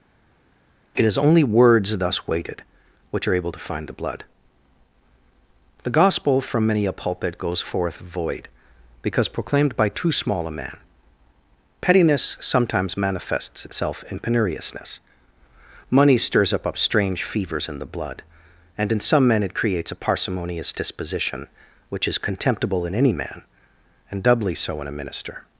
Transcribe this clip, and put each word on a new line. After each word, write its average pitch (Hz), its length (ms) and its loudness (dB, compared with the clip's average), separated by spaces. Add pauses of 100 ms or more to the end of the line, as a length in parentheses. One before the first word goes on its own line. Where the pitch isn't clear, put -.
(960)
It 113 80 4
is 104 140 2
only 156 260 6
words 110 540 6
thus 92 280 -2
weighted - 360 -4 (480)
which - 180 -2
are 98 60 2
able 87 180 -2
to - 60 -14
find 78 280 -8
the - 120 -14
blood. 80 260 -6 (1600)
The 120 120 -2
Gospel 147 440 4
from 110 260 0
many 107 200 2
a 92 60 0
pulpit 90 460 -4
goes 87 240 -2
forth 87 360 -2
void 85 500 -6 (540)
because 110 260 0
proclaimed 143 480 0
by 107 140 2
too - 200 -2
small 95 360 -2
a 80 60 -6
man. 69 240 -10 (1040)
Pettiness 170 600 4
sometimes 113 560 0
manifests - 680 -4
itself - 460 -4
in 95 100 -6
penuriousness. - 800 -4 (880)
Money 139 280 6
stirs 104 340 4
up 98 140 -2
up - 120 -4
strange 98 440 0
fevers 80 460 -4
in 76 100 -8
the 73 80 -8
blood 76 360 -8 (540)
and 104 140 -2
in 110 100 0
some 135 280 4
men 110 140 2
it 98 120 -4
creates 92 380 -2
a - 40 -10
parsimonious 90 760 -2
disposition 73 720 -6 (440)
which - 180 -4
is 85 100 -2
contemptible 95 680 -2
in 85 80 -4
any 123 180 4
man 71 300 -6 (680)
and 98 120 -6
doubly 113 320 2
so 78 260 -4
in 71 80 -8
a 71 40 -8
minister. - 540 -10 (140)